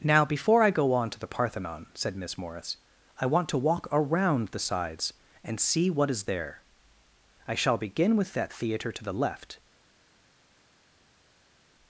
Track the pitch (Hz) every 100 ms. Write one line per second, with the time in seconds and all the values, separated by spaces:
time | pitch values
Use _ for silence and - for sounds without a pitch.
0 | 151 151 151 147 - 233 214 185 139 127
1 | 113 - - - 117 107 90 78 - -
2 | - 95 87 - 85 82 - - _ _
3 | _ - 127 160 170 139 143 170 - 147
4 | 143 165 190 139 110 101 - 92 85 82
5 | - - _ - - 113 - 160 185 147
6 | 143 113 98 90 76 - _ _ _ _
7 | _ _ _ _ - 117 143 113 107 -
8 | 190 220 185 123 98 - 117 110 120 -
9 | 101 95 131 - - - _ _ _ _
10 | _ _ _ _ _ _ _ _ _ _
11 | _ _ _ _ _ _ _ _